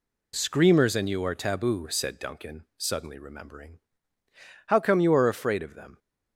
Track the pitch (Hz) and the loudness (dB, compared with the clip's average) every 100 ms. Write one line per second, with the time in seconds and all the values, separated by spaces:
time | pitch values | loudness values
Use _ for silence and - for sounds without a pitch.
0 | _ _ _ - - 135 175 165 123 110 | _ _ _ -8 -4 4 6 6 4 2
1 | 98 95 92 85 107 95 120 101 76 - | -2 -2 -4 -4 -4 -2 -2 -4 -4 -4
2 | 67 67 65 76 80 78 _ _ - 85 | -6 -8 -12 -12 -14 -16 _ _ -6 -6
3 | 78 69 71 73 71 71 78 85 _ _ | -8 -16 -16 -16 -18 -18 -20 -20 _ _
4 | _ _ _ _ - - - 214 214 190 | _ _ _ _ -20 -20 0 0 4 4
5 | 170 151 123 - 123 101 78 69 - 71 | 6 6 4 2 -2 -2 -4 -14 -20 -20
6 | _ _ _ | _ _ _